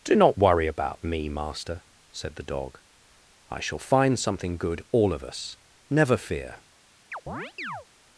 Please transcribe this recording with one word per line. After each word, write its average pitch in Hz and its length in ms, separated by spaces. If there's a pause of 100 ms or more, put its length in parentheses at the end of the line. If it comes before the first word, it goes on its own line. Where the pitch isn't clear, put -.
"Do - 120
not 175 220
worry 90 280
about 76 380
me, 80 260
master," 76 540 (280)
said - 240
the 73 140
dog;" 67 300 (720)
I 69 80
shall - 180
find 131 400
something 92 400
good 82 360
all 104 200
of 65 120
us. - 320 (340)
Never 139 260
fear." 69 440 (1600)